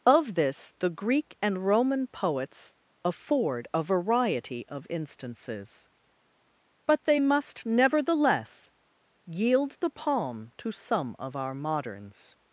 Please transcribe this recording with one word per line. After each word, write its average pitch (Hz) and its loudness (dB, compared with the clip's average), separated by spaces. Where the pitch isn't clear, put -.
Of 277 6
this 147 0
the 180 0
Greek 226 -2
and 196 0
Roman 247 2
poets - -4
afford 170 0
a 160 0
variety 180 0
of 139 -10
instances; 120 -8
but 302 2
they 294 6
must 285 0
nevertheless 262 2
yield 247 0
the 339 0
palm 127 -4
to 117 -6
some 131 -4
of 127 -8
our 135 -4
moderns. 131 -6